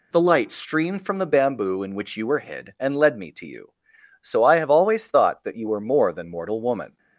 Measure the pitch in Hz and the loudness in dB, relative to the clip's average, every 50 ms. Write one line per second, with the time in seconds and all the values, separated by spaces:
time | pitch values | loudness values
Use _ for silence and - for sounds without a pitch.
0 | _ _ - 170 170 175 170 143 110 - - - - - - 156 160 175 196 190 | _ _ 0 2 4 4 4 4 2 0 -4 -6 -4 -2 -2 -2 -2 -2 -4 -6
1 | 196 - 196 190 190 156 147 139 135 139 139 110 104 95 92 95 98 95 98 101 | -6 -6 -2 -2 0 2 2 2 2 2 0 -2 -2 -2 -2 -4 -4 -6 -6 -8
2 | 104 - - 107 110 117 147 135 - - 76 65 65 65 _ _ 123 135 143 143 | -8 -8 -6 -6 -2 -2 -2 -4 -4 -10 -14 -14 -14 -16 _ _ -4 -4 2 4
3 | 151 151 135 107 92 76 _ - - 69 64 55 50 _ _ _ _ _ _ _ | 2 2 2 0 -14 -14 _ -16 -16 -14 -16 -18 -18 _ _ _ _ _ _ _
4 | _ _ _ _ _ - - 113 113 135 165 165 160 135 147 160 185 214 220 220 | _ _ _ _ _ -2 0 4 6 6 4 4 4 4 4 4 4 2 0 -4
5 | - - - 139 107 87 - _ _ 107 - 117 110 104 107 104 104 113 139 147 | -4 0 2 4 4 4 0 _ _ -12 -10 -8 -4 -4 -4 -4 -2 0 2 2
6 | 113 90 80 85 85 85 85 85 85 90 107 113 113 123 120 95 76 - _ _ | 2 2 0 -4 -12 -10 -10 -10 -6 -6 -6 -4 -2 -4 -4 -4 -6 -12 _ _
7 | _ _ _ | _ _ _